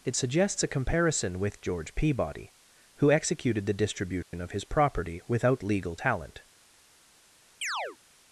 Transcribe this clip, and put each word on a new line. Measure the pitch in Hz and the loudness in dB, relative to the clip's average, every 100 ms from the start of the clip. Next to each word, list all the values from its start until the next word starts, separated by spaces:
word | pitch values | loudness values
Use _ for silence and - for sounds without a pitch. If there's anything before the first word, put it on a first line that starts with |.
It | - | -2
suggests | - 123 151 202 - | -2 0 2 2 0
a | 156 | -2
comparison | 143 127 165 170 - 101 90 | 0 2 2 2 2 -2 -2
with | 101 - | -2 -2
George | - 87 80 - | -4 -4 -4 0
Peabody, | 156 123 78 55 - - _ - - - | 2 2 -2 -4 -14 -20 _ -20 -20 2
who | 143 | 4
executed | 151 - 175 127 107 101 | 4 2 0 0 0 0
the | |
distribution | 101 107 - 92 92 - 87 | 0 0 -2 -4 -4 -6 -10
of | 87 | -6
his | 98 | -6
property | - 156 143 - 87 85 - | -2 2 2 0 -6 -8 -2
without | 120 123 131 | 2 2 2
legal | 98 101 87 | 0 0 -2
talent. | 82 135 101 65 - - _ _ _ _ - _ _ _ _ _ _ - 880 - - _ _ _ | -2 -2 -2 -6 -16 -20 _ _ _ _ -20 _ _ _ _ _ _ -6 -4 -6 -10 _ _ _